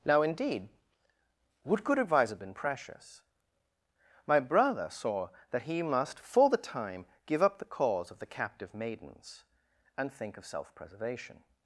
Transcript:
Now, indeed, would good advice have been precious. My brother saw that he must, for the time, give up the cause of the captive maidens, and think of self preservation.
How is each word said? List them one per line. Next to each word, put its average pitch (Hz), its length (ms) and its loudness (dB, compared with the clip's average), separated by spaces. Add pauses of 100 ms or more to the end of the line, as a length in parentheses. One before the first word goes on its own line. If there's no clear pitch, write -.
Now, 151 160 6
indeed, 156 480 -2 (920)
would 208 200 0
good 277 160 2
advice 151 300 4
have 101 100 -10
been 95 160 -12
precious. - 680 -8 (1040)
My 147 140 6
brother 147 500 2
saw 98 400 -4 (220)
that 123 120 -2
he 165 180 -4
must, 143 380 0
for 269 300 6
the 262 80 4
time, 95 480 -8 (200)
give 156 160 0
up 196 180 4
the - 60 -10
cause 98 460 -2
of 92 80 -18
the - 60 -10
captive - 480 -8
maidens, 107 680 -10 (540)
and 139 140 -4
think 107 260 -10
of 98 80 -18
self - 280 -10
preservation. 110 680 -10 (220)